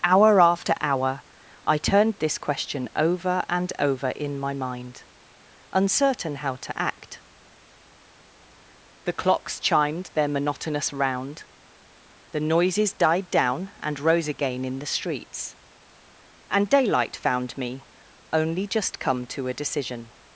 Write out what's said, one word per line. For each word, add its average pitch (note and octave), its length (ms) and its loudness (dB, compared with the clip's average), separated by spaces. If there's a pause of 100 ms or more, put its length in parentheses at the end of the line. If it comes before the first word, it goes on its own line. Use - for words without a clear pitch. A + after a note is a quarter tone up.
Hour G3 380 6
after E3+ 400 4
hour C3+ 400 0 (420)
I D#3 140 4
turned G3+ 400 4
this - 220 -2
question - 560 -4
over F3+ 520 0
and F3+ 300 -2
over C#3 320 0
in C#3+ 300 -4
my C#3 160 -4
mind, B2+ 480 -8 (680)
uncertain G3 680 0
how C3+ 180 -4
to - 260 -8
act. - 400 -6 (1800)
The F3 80 -2
clocks - 460 -2
chimed D#3 560 0
their D3 120 2
monotonous C#3+ 640 -2
round, C3+ 520 -4 (880)
the D#3 80 -2
noises F3 540 2
died F3+ 360 2
down D3+ 500 2
and D3+ 200 -4
rose D#3+ 280 4
again C3 380 -2
in C3 140 -4
the C#3 120 -8
streets, - 640 -6 (920)
and G3+ 180 2
daylight G3 480 2
found B2+ 400 -2
me B2+ 280 -6 (500)
only E3 320 0
just - 320 -4
come B2+ 300 -2
to C3 200 -6
a B2+ 60 -4
decision. A#2+ 580 -6 (240)